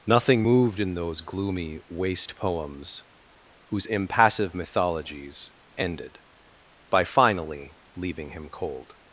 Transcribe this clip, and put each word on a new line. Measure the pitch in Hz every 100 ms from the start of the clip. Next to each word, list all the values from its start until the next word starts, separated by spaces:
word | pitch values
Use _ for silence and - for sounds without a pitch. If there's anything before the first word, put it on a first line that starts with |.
| -
Nothing | 117 - 120
moved | 110 127 123 101
in | 95
those | 87 85 80
gloomy, | - 92 98 92 82 78 -
waste | 85 92 90 - -
poems | 98 85 73 71 73 - - _ _ _ _ _
whose | _ 104
impassive | - 104 95 - 113 - 98
mythologies | 90 82 107 90 82 71 73 69 - - _ _ -
ended | 90 80 - - _ _ _ _ _ _ _
by | 95
finally | 87 - 123 95 78 73 69 - _ -
leaving | 90 82 73
him | 80 76
cold. | - 82 65 - - _